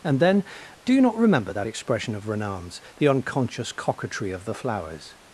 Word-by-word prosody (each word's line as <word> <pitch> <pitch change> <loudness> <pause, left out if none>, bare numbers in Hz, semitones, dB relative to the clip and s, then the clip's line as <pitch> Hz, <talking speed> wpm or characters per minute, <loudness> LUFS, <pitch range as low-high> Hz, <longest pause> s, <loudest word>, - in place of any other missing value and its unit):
And 140 -6 +2
then, 190 +3 +6 0.4
do 250 - +3
you 265 - +7
not 245 -3 +5
remember 200 - +4
that 100 +1 -4
expression 110 0 -3
of 105 +1 -10
Renan's, 100 -5 -6 0.2
"The 150 - +4
unconscious 135 -2 0
coquetry 95 - -4
of 95 0 -9
the - - -5
flowers"? - - -7
120 Hz, 180 wpm, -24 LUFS, -, 0.4 s, you